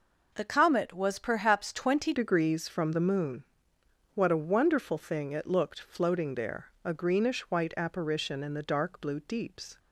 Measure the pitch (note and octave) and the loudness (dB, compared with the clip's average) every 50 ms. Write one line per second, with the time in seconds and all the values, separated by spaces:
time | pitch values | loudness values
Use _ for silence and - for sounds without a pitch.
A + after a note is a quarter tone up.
0 | _ _ _ _ _ _ _ - G#3 - - C#4+ D#4 E4+ C#4+ A3 - - - F3+ | _ _ _ _ _ _ _ -8 -8 0 4 6 6 6 6 4 0 -2 -4 0
1 | F#3+ G3 G3 - - - A#3 G#3 G3 A3+ G#3 G3+ - - - - - B3+ C#4 D4 | 0 0 0 -2 -2 -2 -2 2 6 4 4 4 2 -10 -10 -2 0 2 2 2
2 | - D#4+ C#4+ C4 A3+ - F#3+ E3 D#3+ D#3+ D#3+ E3 - - - - D#3+ D#3 D#3+ E3 | 0 0 0 0 2 4 4 4 4 2 0 -2 -4 -6 -2 -2 -2 0 0 2
3 | E3+ F#3 G3 G3 E3 C#3 B2 C3 - _ _ _ _ _ _ _ _ _ _ _ | 2 2 2 0 -2 -2 -6 -8 -14 _ _ _ _ _ _ _ _ _ _ _
4 | _ _ _ G#3+ F#3+ E3+ E3+ D#3+ D3+ E3 F#3+ A3 C#4+ F4 D#4+ C4+ - - E3 D3+ | _ _ _ 0 2 2 2 0 2 2 2 4 4 4 2 2 0 -2 -6 -6
5 | - - E3+ D3+ D3 C#3 D3 D3+ - - F3+ F#3 D3+ - - - - _ - - | -4 -6 -4 -4 -4 -4 -6 -6 -4 0 2 0 0 0 -4 -20 -20 _ -4 -2
6 | F3 F3 F3+ F3 E3 C#3+ C3 A#2+ A2+ G2+ - - - - _ _ _ F#3 E3 - | 0 0 0 0 -2 -4 -4 -4 -4 -4 -6 -8 -12 -16 _ _ _ -6 -6 -2
7 | F3 F3 F3+ G3+ A3 B3 B3+ - - _ F#3 E3+ E3 E3 - - E3+ E3 - F#3 | 0 0 2 2 2 0 -2 -4 -4 _ -2 -2 -2 -2 -4 -4 -6 -4 -4 -4
8 | E3 D3+ D#3 D#3 - - C#3+ C#3 C#3+ D3 D3 D3 D3 - D3+ C#3+ D#3 F#3 - - | -2 -2 -2 -2 -2 -4 -6 -6 -6 -6 -6 -6 -4 -2 0 0 0 -2 -6 -8
9 | - D3 C#3+ D3+ - - A3+ A#3 G3 - _ - - - - _ _ _ | -6 -6 -6 -6 -6 -6 -6 -6 -6 -8 _ -16 -18 -18 -18 _ _ _